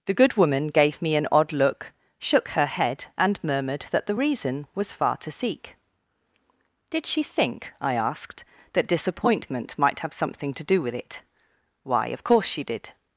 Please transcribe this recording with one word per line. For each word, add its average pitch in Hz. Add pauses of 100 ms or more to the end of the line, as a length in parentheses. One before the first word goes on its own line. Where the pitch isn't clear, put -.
The 196
good 254
woman 151
gave 151
me 156
an 151
odd 151
look, 139 (260)
shook -
her 147
head, 139 (120)
and 190
murmured 139
that -
the 208
reason 208
was 202
far 127
to -
seek. - (1120)
'Did 311
she -
think,' - (100)
I 135
asked, 117 (300)
'that 175
disappointment 170
might 143
have 156
something 143
to 156
do 185
with 120
it?' - (640)
Why, 120
of 123
course 233
she -
did. - (240)